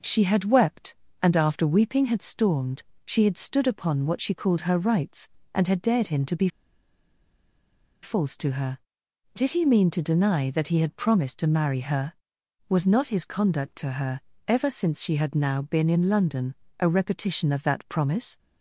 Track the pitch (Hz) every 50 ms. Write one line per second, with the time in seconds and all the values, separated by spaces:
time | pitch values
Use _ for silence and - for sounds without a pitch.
0 | - - - 220 202 180 208 214 185 202 254 262 202 151 _ - - - - _
1 | - - - _ - 180 165 170 156 156 151 - 165 151 151 202 226 - - 269
2 | 277 233 233 196 - - - - 226 202 165 139 131 127 131 - - - - -
3 | _ - - 226 214 208 180 - - - - 277 247 262 214 - - 170 147 139
4 | 139 151 170 - - - 190 - - 202 180 165 165 175 180 175 175 226 233 180
5 | 139 - - - - - - - - _ - - 185 175 190 180 - 226 240 247
6 | 220 - 151 139 139 - 175 - 196 180 _ _ _ _ _ _ _ _ _ _
7 | _ _ _ _ _ _ _ _ _ _ _ _ _ _ _ _ _ _ _ _
8 | - - - 202 151 139 - - - 143 131 135 135 131 135 - _ _ _ _
9 | _ _ _ _ _ _ _ - 254 269 - 349 339 285 247 214 190 175 - 175
10 | 151 165 160 170 196 214 185 147 135 131 131 165 151 - 165 160 160 156 _ -
11 | - 226 226 190 139 131 - - 160 156 156 156 151 143 135 131 127 139 143 135
12 | 135 156 _ _ _ _ _ _ _ _ _ _ _ _ 190 180 165 190 202 254
13 | 285 - 233 180 - _ - 190 208 196 160 143 139 - _ - - 135 127 135
14 | 139 131 127 135 _ - - - _ - 220 254 - 285 - - - 170 147 -
15 | - - 160 147 156 147 - 151 143 139 135 139 143 - - 160 160 165 170 170
16 | 175 185 208 208 190 160 - 131 127 127 139 _ - - _ - 180 170 165 190
17 | 185 - 196 - - 202 - - - 147 143 139 - 151 135 - - _ - 160
18 | 147 139 156 233 - - - _ _ _ _ _